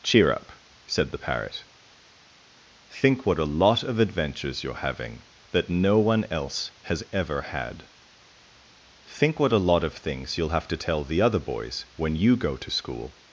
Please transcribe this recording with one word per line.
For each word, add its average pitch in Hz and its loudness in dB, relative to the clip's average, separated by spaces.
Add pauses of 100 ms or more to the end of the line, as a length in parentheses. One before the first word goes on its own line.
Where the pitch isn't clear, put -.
'Cheer 92 6
up,' - -6 (340)
said 71 -2
the 71 -8
parrot. 57 -6 (1200)
'Think 135 2
what 85 2
a 76 0
lot 95 4
of 120 -4
adventures 80 -2
you're 67 -8
having 60 -6 (280)
that 90 2
no 95 4
one 110 2
else 71 -6 (120)
has 85 -4
ever 78 -2
had: - -8 (1200)
think 151 0
what 127 4
a 95 4
lot 87 6
of 73 -4
things 67 -8
you'll 80 0
have - -4
to 82 -2
tell 76 -2
the 80 0
other 104 2
boys 60 -8 (100)
when 78 -2
you 107 4
go 69 -4
to - -14
school.' 62 -6 (160)